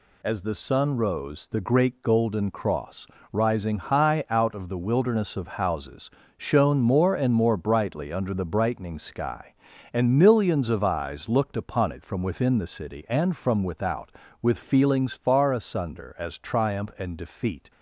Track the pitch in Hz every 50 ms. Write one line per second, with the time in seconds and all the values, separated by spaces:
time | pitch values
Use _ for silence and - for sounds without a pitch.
0 | _ _ _ _ - 104 113 101 92 107 107 - - - 135 135 143 147 139 117
1 | 113 104 87 76 67 71 73 76 - _ - 110 95 - 120 127 127 127 123 _
2 | - 117 113 113 117 110 101 107 101 98 - - - 107 90 67 55 - - -
3 | - - - - - _ - 101 110 113 110 110 98 110 107 101 - - 139 143
4 | 151 151 156 160 - _ 110 113 113 113 - 101 92 87 95 90 87 104 117 127
5 | 127 123 117 110 104 - - 98 87 - - - 98 90 85 76 67 - - -
6 | - - - - - _ _ _ - - - 143 143 143 143 139 120 117 131 147
7 | 170 190 190 156 139 123 117 113 113 117 110 92 - 107 110 113 107 95 - 78
8 | 71 71 80 95 95 92 98 92 92 82 98 107 113 117 123 - 95 85 82 76
9 | - - - - 78 67 60 - - - _ _ _ - - - - - - 120
10 | 123 120 127 139 170 208 226 220 202 180 165 147 127 110 117 101 104 95 82 76
11 | 71 69 73 73 - - 117 135 143 _ - 117 - - - 120 110 82 - 85
12 | - - 104 90 92 95 90 - 127 127 127 113 87 - - - 80 73 - 73
13 | - - 117 139 170 190 160 - - 127 113 104 95 90 82 _ 98 90 78 58
14 | 53 _ _ - - - - _ - 120 117 - - - - 135 139 139 135 135
15 | 131 123 - - _ 127 131 139 143 139 131 117 - - - 104 87 80 69 -
16 | 67 65 - - 85 85 - - - - - 117 110 107 101 98 104 107 - -
17 | 95 90 85 82 90 - - - - 113 80 - _ - _ _